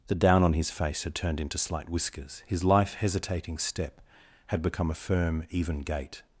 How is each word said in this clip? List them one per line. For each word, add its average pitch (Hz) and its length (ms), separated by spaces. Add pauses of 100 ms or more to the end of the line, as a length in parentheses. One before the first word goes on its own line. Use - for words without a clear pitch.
The 98 80
down 92 280
on 82 100
his 80 180
face 78 320
had 80 120
turned 80 240
into 73 180
slight - 320
whiskers. 80 560
His 87 180
life 98 320
hesitating 90 600
step - 440 (460)
had 90 140
become 85 300
a 76 40
firm 82 540
even 80 320
gait. 69 420 (160)